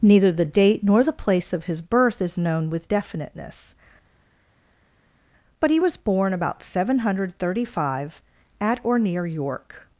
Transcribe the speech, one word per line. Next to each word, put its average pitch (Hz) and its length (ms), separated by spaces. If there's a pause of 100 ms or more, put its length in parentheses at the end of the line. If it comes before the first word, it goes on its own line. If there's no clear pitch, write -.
Neither 202 300
the 165 140
date 202 380
nor 208 200
the 302 100
place - 400
of 165 120
his 165 180
birth 240 380
is 180 160
known 160 340
with 165 180
definiteness, - 880 (1800)
but 302 120
he 320 80
was 339 180
born 190 380
about 175 280
seven 220 380
hundred 196 400
thirty 185 500
five 139 320 (380)
at 208 240
or 240 160
near 175 260
York. 147 640 (120)